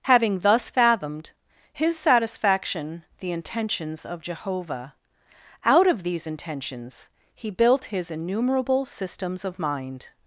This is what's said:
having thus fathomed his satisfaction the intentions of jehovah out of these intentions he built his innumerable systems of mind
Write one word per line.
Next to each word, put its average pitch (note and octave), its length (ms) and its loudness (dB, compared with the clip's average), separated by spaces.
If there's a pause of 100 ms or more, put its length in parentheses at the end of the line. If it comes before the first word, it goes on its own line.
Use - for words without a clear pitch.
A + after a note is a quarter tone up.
having A3+ 340 4
thus G#3 300 4
fathomed F3+ 640 2 (400)
his E4 260 0
satisfaction F#3+ 1080 0 (120)
the F3+ 140 -4
intentions E3+ 720 -4
of E3+ 160 -8
jehovah E3 720 -6 (720)
out D4+ 200 6
of A3+ 180 2
these E3+ 240 -2
intentions C#3 840 -8 (240)
he - 160 -6
built A#3 360 4
his F3+ 260 -4
innumerable B3 760 0
systems F#3 580 -6
of F#3 140 -6
mind C3+ 520 -6 (160)